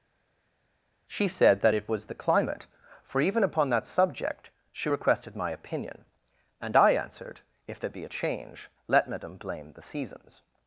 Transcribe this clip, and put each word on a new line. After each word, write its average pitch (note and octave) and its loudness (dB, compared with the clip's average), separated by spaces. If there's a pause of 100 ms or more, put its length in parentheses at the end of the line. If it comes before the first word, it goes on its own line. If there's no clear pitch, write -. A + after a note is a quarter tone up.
(1080)
She G3+ -2
said G#2 6
that A2 4
it G#2 -2
was G#2+ -2
the - -8
climate - 0 (380)
for - 0
even G3 2
upon D3+ 2
that A#2 2
subject - 0 (220)
she - -4
requested C3 0
my F2+ -4
opinion - -8 (560)
and A2 0
I G#3 8
answered, - -6 (260)
"if G#2+ -10
there G#2 -4
be F#2 -10
a - -10
change, F2+ -6 (160)
let C3 2
madam F2+ -8
blame E2 -10
the - -16
seasons." - -10 (240)